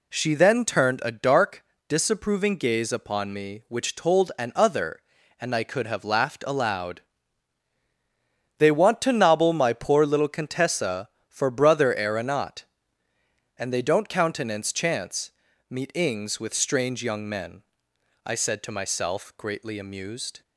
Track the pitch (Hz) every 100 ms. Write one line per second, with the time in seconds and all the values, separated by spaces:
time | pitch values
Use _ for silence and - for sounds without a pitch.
0 | _ - 160 147 185 240 233 - 131 127
1 | 117 113 127 151 196 - _ _ _ 156
2 | - 214 214 202 208 185 120 113 113 120
3 | - 104 101 101 98 104 _ 120 - -
4 | 165 185 190 - 120 - 214 131 82 -
5 | _ _ _ _ 120 120 113 135 110 107
6 | 104 107 139 - 127 139 117 95 90 90
7 | _ _ _ _ _ _ _ _ _ _
8 | _ _ _ _ _ _ 151 147 190 240
9 | 262 233 180 156 165 165 123 120 - 147
10 | 151 147 151 - 151 - 170 - 101 92
11 | 107 _ _ - 135 120 147 156 135 -
12 | 104 110 120 139 82 - _ _ _ _
13 | _ _ _ _ _ _ 123 123 123 180
14 | 214 185 165 - 120 107 - - 170 135
15 | 90 - - _ _ _ _ 127 135 170
16 | 170 107 104 - 110 - - 139 127 120
17 | 117 107 104 104 87 92 _ _ _ _
18 | _ _ - 113 - 107 - 104 98 -
19 | 87 98 - - 107 104 110 104 98 98
20 | 95 120 - - _